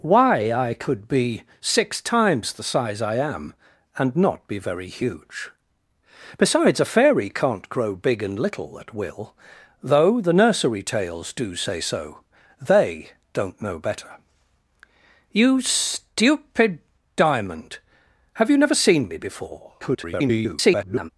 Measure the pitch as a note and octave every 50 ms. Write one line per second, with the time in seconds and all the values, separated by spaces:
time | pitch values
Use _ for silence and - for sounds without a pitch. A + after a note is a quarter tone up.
0 | - D3+ F#3+ A#3 C4 C4 G3+ B2 G#2+ A2 A#2 B2 C3 A#2+ A#2 _ - - C3+ G2+
1 | G2+ _ D3 C3 B2 A#2+ A2+ G2+ - _ _ _ - - - A#3+ G3+ - - -
2 | _ - A#3+ A#3 A3 G3+ D#3+ A2+ G2 - - - A2 - - D3 B2 A2 G#2 G#2
3 | A2+ G#2 A2 B2 C#3+ D3+ G#2+ D#2 D2+ D2+ - _ _ _ _ _ _ _ _ -
4 | C#3 C3 B2 E3 G3 E3 - - _ - G#2+ G2+ - G#2+ F2+ F2+ F#2 F2+ - -
5 | A#2+ B2 F2+ - - _ - - - - _ _ _ _ _ _ _ _ _ _
6 | _ _ _ - - - - - G#3 - - D#4 E4+ G#3+ C#3 - D#3 - - A3
7 | C4 D4+ B3+ C#3+ G#2 G2 - - D3+ C3+ A2 F#2 - _ - C3 A#2 G#2 G2 F2+
8 | - C3 A#2+ G#2 G#2+ G2 G2 G2+ D3+ G#3 - - E2 - - - - - - G#2
9 | G2 D#2 D2+ - G#2+ - _ _ - - - - - _ _ _ - C3 C#3+ D3
10 | D#3+ F#3+ A#3 B3 F#3 E3+ E3 F#3 A3 A#3+ G#3 - - C3+ A2 G2 F#2+ - - A2
11 | F#2+ F2 E2 E2+ E2 - - - B2 G2 F2 F2 - - F#2+ E2 D#2 - - F#2
12 | D#2 D2+ D2 - _ _ _ _ _ _ _ _ C3+ - F#3 G#3 D#3+ F#2+ E2+ D#2
13 | D2+ - _ _ _ _ _ B2+ G#2 F#2 - _ G#2+ G#2 F2 D#2 - A2 G2+ -
14 | - - - - _ _ _ _ _ _ _ _ _ _ _ _ - _ _ _
15 | _ _ _ _ _ _ _ G3+ A#3 C4 C4+ C4 B3+ - - - - - - -
16 | _ _ _ - G#3+ C4 D#4 D4 _ _ _ - A3+ G#3+ E3+ C#3+ _ _ _ _
17 | _ _ _ - F3 D#3 C#3 A#2+ G2+ F#2 E2 D#2+ - - - - _ _ _ _
18 | _ _ _ _ _ _ _ - A3+ A3+ C#4+ C#4+ D4 C#4+ D#4 - - - F3 D3
19 | B2 F2 E2 - - G2 - - F2+ D#2+ D#2 C#2 - - _ _ - - C3+ -
20 | - E2 F2 F#2 C#3 B2+ A2+ A2 A2 A2 E2 - - - F3+ G#2+ F#2 F#2 G2+ A2+
21 | E2+ E2 _